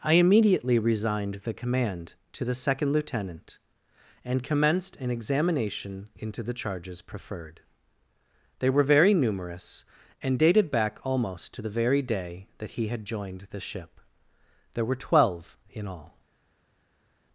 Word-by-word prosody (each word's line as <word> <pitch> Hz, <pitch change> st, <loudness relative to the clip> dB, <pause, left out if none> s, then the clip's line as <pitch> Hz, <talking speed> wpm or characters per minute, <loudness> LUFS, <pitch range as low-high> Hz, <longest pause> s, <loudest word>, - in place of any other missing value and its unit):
I 155 Hz, -, +3 dB
immediately 175 Hz, -, +6 dB
resigned 105 Hz, -3 st, -1 dB
the 115 Hz, -, -3 dB
command 120 Hz, -10 st, -3 dB, 0.2 s
to -, -, -5 dB
the 125 Hz, 0 st, -1 dB
second 135 Hz, +3 st, +1 dB
lieutenant, 115 Hz, -, -3 dB, 0.7 s
and 125 Hz, +1 st, -1 dB
commenced 150 Hz, +7 st, +1 dB
an 125 Hz, -3 st, -4 dB
examination 115 Hz, -, -1 dB
into 110 Hz, -1 st, -7 dB
the 120 Hz, -, -4 dB
charges 95 Hz, -6 st, -6 dB
preferred. 85 Hz, -5 st, -11 dB, 1.0 s
They 130 Hz, -, +3 dB
were 145 Hz, +2 st, +4 dB
very 150 Hz, +8 st, +7 dB
numerous, 95 Hz, -, -1 dB, 0.4 s
and 130 Hz, -1 st, 0 dB
dated 175 Hz, +2 st, +5 dB
back 110 Hz, -5 st, 0 dB
almost 120 Hz, -9 st, -2 dB
to -, -, -8 dB
the 110 Hz, -, -4 dB
very 120 Hz, +6 st, +2 dB
day 95 Hz, -7 st, -5 dB
that 110 Hz, -, -8 dB
he 115 Hz, -2 st, -2 dB
had 115 Hz, -1 st, -5 dB
joined 100 Hz, -3 st, -7 dB
the 100 Hz, -, -8 dB
ship. -, -, -8 dB, 0.7 s
There 115 Hz, -1 st, -2 dB
were 130 Hz, +2 st, 0 dB
twelve 90 Hz, -, +2 dB
in 105 Hz, -1 st, -9 dB
all. 90 Hz, -6 st, -11 dB
115 Hz, 140 wpm, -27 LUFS, 100-135 Hz, 1.0 s, very